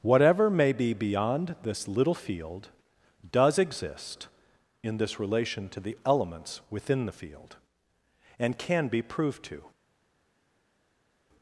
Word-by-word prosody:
"Whatever 155 - +7
may 145 -8 +4
be 120 -3 0
beyond 115 - -1
this 110 -2 -5
little 130 - +2
field 90 - -9 0.6
does 140 +8 +5
exist 190 -2 -3 0.6
in 110 -1 -4
this 110 0 -3
relation 110 -1 -2
to 95 - -11
the 105 +3 -8
elements 90 - 0
within 125 +5 -2
the 105 - -6
field, 75 -6 -16 0.8
and 120 +1 -1
can 170 -6 0
be 115 0 0
proved 145 +2 -3
to. - - -13
115 Hz, 120 wpm, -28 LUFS, 105-140 Hz, 0.8 s, Whatever